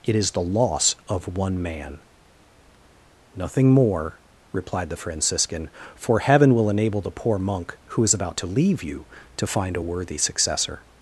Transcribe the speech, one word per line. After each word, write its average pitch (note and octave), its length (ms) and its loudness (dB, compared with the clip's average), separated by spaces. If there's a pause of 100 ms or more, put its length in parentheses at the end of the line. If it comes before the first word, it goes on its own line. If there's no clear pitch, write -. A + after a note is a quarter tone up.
"It A2 120 0
is G#2 160 0
the F#2+ 100 -2
loss F2+ 540 0 (120)
of F2+ 300 -4
one F#2+ 240 -2
man D2+ 380 -8 (1400)
nothing C3 360 2
more," G2 480 2 (320)
replied F2+ 380 -4
the D#2+ 80 -8
Franciscan, D#2+ 720 -4 (260)
"for A2 240 2
Heaven C#3 340 6
will A2+ 160 4
enable G#2 320 0
the - 100 -8
poor G#2+ 280 -2
monk, F#2+ 460 -4
who - 180 0
is G#2 100 4
about F2+ 240 -2
to - 100 -6
leave C#3+ 360 0
you, C#2+ 220 -10 (320)
to G#2 100 -2
find F#2 300 -2
a E2+ 60 -4
worthy E2+ 380 -6
successor. - 680 -4 (180)